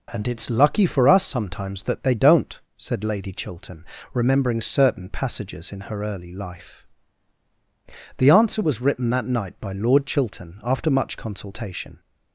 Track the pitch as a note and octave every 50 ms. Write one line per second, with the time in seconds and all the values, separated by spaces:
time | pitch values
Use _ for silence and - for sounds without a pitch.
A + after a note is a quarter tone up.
0 | _ - - G#2 G#2 B2 A#2+ - - - A2+ A2 C#3 D3+ - - G3+ D#3+ - C#3
1 | B2 C3 E3+ G3 - - - B2+ G#2+ F2+ - - G2 G2 G2 - - - A2+ -
2 | - C3+ B2 G#2 C3 C#3+ E3+ C#3+ - _ - - _ _ _ _ - - B2+ G2
3 | G#2 A2 G#2+ G2+ F#2+ F#2+ F#2 - - - F2+ E2 - - F2 D#2+ E2 - - -
4 | - - - B2 A#2 B2 C3+ C#3 C3 B2 A#2 A2+ A2 - - - C#3 B2+ - -
5 | F2+ F2+ - - C3+ B2 - - G#2 - - E2 F2 - G2+ F#2+ - - A2 G2+
6 | G#2 G#2+ G2+ F#2 F2 F2 F2+ F#2+ G2+ F2+ F2 - - - - - _ _ _ _
7 | _ _ _ _ _ _ _ _ _ _ _ _ _ _ _ _ _ - - -
8 | - - - - C3 C3+ D#3+ G#3 A#3 G#3 - A3 G3+ D#3+ A#2+ A2 A#2+ C#3 - -
9 | B2+ A#2+ B2 B2+ A2+ B2 B2 A#2 G2+ F#2 - _ - G2+ G2 G2 G#2 A#2+ C3 C#3+
10 | C#3 - - D3 C3 A2 - - F2+ E2 E2+ G2+ - A#2 C3 - - D#3 C3+ C3+
11 | - - - - - A2+ G2+ - - G2+ - - A2+ F#2+ F#2+ - - - D#2+ -
12 | _ _ _ _ _ _